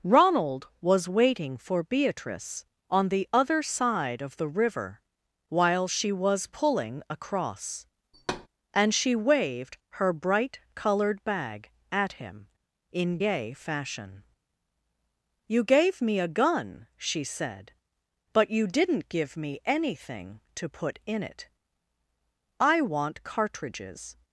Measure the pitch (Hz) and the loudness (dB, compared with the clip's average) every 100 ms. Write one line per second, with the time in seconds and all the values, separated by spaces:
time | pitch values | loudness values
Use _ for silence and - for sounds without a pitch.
0 | 175 262 370 311 151 131 - _ 170 190 | 8 8 8 4 0 -4 -10 _ 4 4
1 | 180 196 254 247 143 131 - 180 160 262 | 4 2 2 2 -6 -8 -2 -2 0 0
2 | 269 - - 95 - - - _ _ 190 | 0 -2 -8 -10 -10 -14 -16 _ _ 2
3 | 190 196 190 240 269 320 285 - 247 208 | 2 0 2 2 4 0 -2 -2 0 0
4 | 135 120 139 - 156 170 233 139 95 104 | -2 -4 -8 -6 -4 0 -2 -2 -8 -10
5 | _ _ _ _ _ 165 175 180 185 - | _ _ _ _ _ 2 4 2 0 -2
6 | 208 190 196 196 - - 302 226 113 131 | -2 0 0 0 -4 0 2 2 -2 -10
7 | - 156 - 196 143 95 - - - _ | -10 -12 -6 -4 -4 -6 -12 -12 -16 _
8 | _ _ - - - _ _ 202 208 208 | _ _ -8 -8 -10 _ _ 2 4 2
9 | 262 233 214 294 165 123 131 - _ - | 0 0 2 2 2 -4 -10 -16 _ -2
10 | 190 160 180 202 175 - _ - 220 202 | 0 0 2 2 0 -8 _ -4 0 2
11 | 208 196 - 196 127 107 - _ _ 196 | 0 -2 -4 -4 -6 -10 -16 _ _ -2
12 | 196 - 104 104 101 _ _ _ _ 175 | -2 -6 -12 -14 -20 _ _ _ _ -2
13 | 175 175 208 175 110 135 - 147 135 - | -2 0 0 -2 -4 -8 -6 -6 -6 -10
14 | 98 98 _ _ _ _ _ _ _ _ | -12 -16 _ _ _ _ _ _ _ _
15 | _ _ _ _ - 226 214 269 359 - | _ _ _ _ 0 0 6 6 6 2
16 | 226 202 175 156 285 349 107 78 - _ | 0 0 0 2 2 2 -4 -12 -20 _
17 | - 160 139 - 143 101 101 _ _ _ | -6 -4 -6 -6 -6 -6 -16 _ _ _
18 | _ _ _ 214 214 220 214 240 370 247 | _ _ _ 2 2 0 0 2 2 0
19 | - 170 143 - 151 139 - 302 311 - | -2 -4 -4 -6 -6 -6 -2 -2 -2 -6
20 | - 110 90 107 _ - 160 - 156 - | -10 -12 -12 -16 _ -10 -10 -6 -6 -6
21 | - 214 156 - - _ _ _ _ _ | -6 -6 -6 -12 -20 _ _ _ _ _
22 | _ _ _ _ _ _ 269 330 247 147 | _ _ _ _ _ _ 2 4 2 0
23 | 147 - - - 214 - 139 - 95 85 | -2 -6 -8 -2 -2 -4 -10 -10 -12 -14
24 | - - _ | -18 -20 _